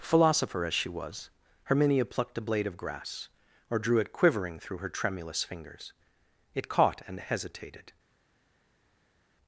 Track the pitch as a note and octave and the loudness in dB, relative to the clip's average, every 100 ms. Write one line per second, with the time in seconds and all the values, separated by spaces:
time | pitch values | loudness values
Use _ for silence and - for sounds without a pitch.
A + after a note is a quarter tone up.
0 | - E3 D#3+ D#3 B2 F#2 E2+ - G2 E2+ | 6 6 8 4 0 -2 -2 -2 -4 -6
1 | D2+ - - _ _ _ - C#3 D3 C#3 | -8 -10 -14 _ _ _ 0 4 4 4
2 | A#2+ - A#2+ - A2 G#2+ G2+ F2+ E2 C#2+ | 2 -2 -4 -6 -2 0 -2 -4 -8 -8
3 | - - - _ _ _ _ A2+ A2+ A#2 | -10 -12 -14 _ _ _ _ -2 2 2
4 | G#2 - F3 A2+ F2+ E2 - F2+ F#2 - | 2 4 4 4 -4 -8 -10 -8 -6 -2
5 | G#2 F#2+ E2 D#2+ - E2+ D2+ D2 - _ | -2 -2 -6 -6 -6 -10 -12 -16 -18 _
6 | _ _ _ _ _ C3+ - - B2 D#2 | _ _ _ _ _ -8 -2 4 4 2
7 | - F#2+ - G#2+ - - D2 D#2 - _ | -10 -10 -4 -4 -4 -10 -14 -14 -20 _
8 | _ _ _ _ _ _ _ _ _ _ | _ _ _ _ _ _ _ _ _ _
9 | _ _ _ _ | _ _ _ _